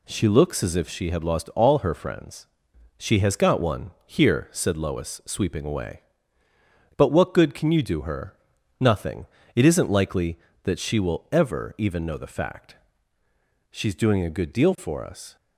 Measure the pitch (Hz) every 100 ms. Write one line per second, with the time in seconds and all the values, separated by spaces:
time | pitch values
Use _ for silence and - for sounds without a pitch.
0 | - - 113 107 175 - 95 85 82 -
1 | 87 85 82 82 - - 120 147 87 73
2 | 71 50 - - _ _ _ _ - _
3 | - 107 101 - 190 131 82 65 - _
4 | _ - 135 67 - - - 78 78 62
5 | - - - - 95 78 73 73 55 -
6 | _ _ _ _ _ _ _ _ _ -
7 | 139 151 180 - 160 - 156 165 107 80
8 | 73 67 95 _ _ _ _ _ 127 104
9 | 73 50 - _ _ - 143 170 113 98
10 | 98 95 85 82 _ _ - 85 - 110
11 | 90 80 _ 160 143 73 57 - 104 85
12 | 82 71 62 - 78 - - - _ _
13 | _ _ _ _ _ _ _ - 113 90
14 | 110 101 85 80 80 107 170 180 - 69
15 | 50 - - _ _